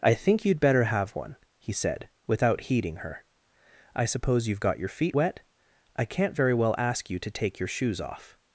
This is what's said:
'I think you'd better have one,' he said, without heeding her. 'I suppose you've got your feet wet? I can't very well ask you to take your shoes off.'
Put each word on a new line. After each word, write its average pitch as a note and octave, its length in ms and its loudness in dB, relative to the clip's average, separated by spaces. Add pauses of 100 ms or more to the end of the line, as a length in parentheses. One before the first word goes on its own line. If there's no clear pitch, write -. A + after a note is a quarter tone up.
'I A#2 120 6
think G#3+ 300 2
you'd F#3+ 140 2
better C3 260 6
have G#2 300 -2
one,' - 200 -10 (220)
he - 140 -8
said, - 380 -4 (180)
without A2+ 340 2
heeding F#2 360 -2
her. - 280 -12 (720)
'I A#2+ 100 0
suppose A#2+ 420 0
you've G2+ 120 -2
got G2 200 0
your F#2 100 -4
feet - 280 -2
wet? D3+ 280 0 (560)
I A2+ 80 0
can't F#3+ 300 -2
very B2+ 200 2
well A2+ 220 2
ask A#2+ 320 -4
you F2+ 100 -4
to G#2 120 -6
take - 280 -4
your F#2 100 -2
shoes A2+ 320 -2
off.' - 360 -10 (180)